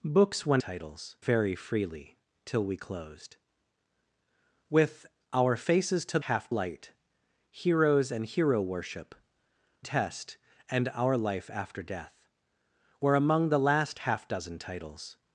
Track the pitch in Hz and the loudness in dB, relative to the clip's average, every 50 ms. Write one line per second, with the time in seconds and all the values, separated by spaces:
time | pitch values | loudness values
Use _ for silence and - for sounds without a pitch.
0 | - 156 147 185 202 196 - - - 147 139 127 - - 90 87 82 78 76 - | -4 2 4 4 4 4 2 -6 0 2 2 2 2 -2 -10 -10 -10 -12 -14 -16
1 | - - - _ - - 120 113 107 98 92 - - - 117 107 101 85 80 76 | -18 -18 -18 _ 0 2 2 4 2 0 -2 -4 -4 -2 -2 -2 0 -2 -6 -14
2 | 71 - _ _ _ _ _ _ _ - - 117 101 98 95 87 - - 98 87 | -16 -20 _ _ _ _ _ _ _ -4 -2 -2 0 0 -4 -6 -6 -10 -10 -10
3 | 80 78 76 78 - - - _ _ _ _ _ _ _ _ _ _ _ _ _ | -10 -12 -16 -18 -20 -20 -20 _ _ _ _ _ _ _ _ _ _ _ _ _
4 | _ _ _ _ _ _ _ _ _ _ _ _ _ _ 147 156 156 147 - - | _ _ _ _ _ _ _ _ _ _ _ _ _ _ 4 4 4 4 0 -16
5 | - - _ _ _ _ - 127 127 127 120 113 - - 170 190 180 - 190 170 | -20 -20 _ _ _ _ 2 2 4 4 2 0 2 2 2 2 2 2 -2 -2
6 | - - - 156 139 - 120 104 - - 120 107 92 90 78 - - - _ _ | -2 -2 -2 -2 0 0 -2 -2 -2 -4 -4 -2 -2 -4 -6 -10 -18 -20 _ _
7 | _ _ _ _ _ _ _ _ _ _ _ - - 180 170 160 156 151 147 139 | _ _ _ _ _ _ _ _ _ _ _ -4 0 0 4 4 4 6 4 4
8 | 135 131 127 110 110 110 - 175 165 147 127 107 95 92 92 90 85 - - 90 | 2 0 -4 -6 -6 -4 -2 2 2 4 4 2 0 0 -4 -6 -6 -8 -12 -12
9 | 80 _ - _ _ _ _ _ _ _ _ _ _ _ _ _ - - 143 139 | -14 _ -20 _ _ _ _ _ _ _ _ _ _ _ _ _ -12 -4 -2 -2
10 | 104 87 - - - - - _ _ _ _ _ _ - 131 127 123 123 - 120 | -2 -2 -6 -12 -16 -16 -18 _ _ _ _ _ _ -4 -2 0 0 -2 -2 0
11 | 123 131 131 120 107 104 98 92 - - 107 104 98 - - 101 87 85 98 87 | 0 2 2 0 0 -2 -2 -4 -8 -8 -8 -8 -8 -8 -10 -12 -10 -8 -10 -10
12 | 80 - _ _ _ _ _ _ _ _ _ _ _ _ _ _ _ _ _ _ | -10 -14 _ _ _ _ _ _ _ _ _ _ _ _ _ _ _ _ _ _
13 | 139 143 139 139 143 151 156 160 165 156 147 143 135 143 143 151 151 - - - | 2 4 4 4 4 4 4 4 4 4 2 4 4 4 4 2 0 -2 -6 -6
14 | - 131 113 101 - _ 110 92 82 87 85 82 - - 90 87 82 76 76 78 | -2 -2 -2 -2 -2 _ -6 -6 -6 -8 -12 -10 -10 -10 -10 -10 -10 -12 -14 -14
15 | - - - _ _ _ | -16 -18 -18 _ _ _